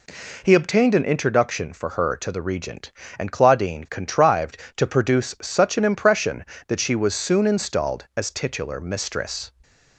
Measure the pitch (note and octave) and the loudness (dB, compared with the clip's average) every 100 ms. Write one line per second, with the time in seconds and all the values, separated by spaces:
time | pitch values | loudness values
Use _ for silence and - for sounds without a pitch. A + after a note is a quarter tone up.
0 | - - - - - F3+ E3 G#3+ B3 G3 | -20 -18 -16 -4 4 4 6 4 4 4
1 | C3 D3+ C3 A#2 A#2+ - D#2+ D2+ E2 - | 2 0 2 2 2 -2 -8 -6 -6 0
2 | E2 C2 - F#2 E2+ F#2 - - - _ | -2 -2 -6 -4 -4 -4 -6 -12 -16 _
3 | - - G#2 - B2+ B2+ F#2+ D#2 D#2 - | -18 -10 -8 4 6 6 2 -4 -10 -10
4 | F2+ - D3 F#2 D#2+ - - - A#2+ C3+ | -4 4 4 4 -2 -8 -18 -4 0 0
5 | A#2+ B2+ - - - - G3 - G#3+ G3+ | 2 0 0 -10 -4 2 2 2 0 2
6 | G#3+ G#3+ - B1+ - - - A2 - A#2 | 2 2 -2 -6 -14 -20 -6 -4 0 0
7 | G#2+ - - F#3 G#3+ G#3 - F2+ D2 C2 | 0 -2 0 2 2 0 -2 -2 -2 -6
8 | - - G#2 - C3 - C#2+ C2+ E2+ G2 | -6 -6 -6 -6 -6 -6 -6 -8 -6 -6
9 | - - - - - _ _ _ _ | -6 -6 -6 -10 -12 _ _ _ _